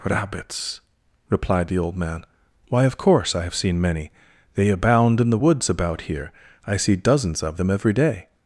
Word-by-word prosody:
Rabbits!" - - -4 0.5
replied 90 -2 0
the 95 - -2
old 85 0 -3
man." 85 -2 -6 0.4
Why, 125 +2 +3
of 130 - 0
course 185 - +3
I 85 - -2
have 90 0 -7
seen 90 -3 0
many. 80 -4 -2 0.4
They 100 +1 +3
abound 115 +4 +4
in 120 -1 +3
the 115 - +3
woods 150 +2 +3
about 85 -2 -2
here. - - -7 0.3
I 100 - -2
see 100 +1 +2
dozens 90 - +1
of 80 +2 -6
them 90 +1 0
every 105 +2 +1
day." 135 - 0
95 Hz, 185 wpm, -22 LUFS, 85-115 Hz, 0.5 s, abound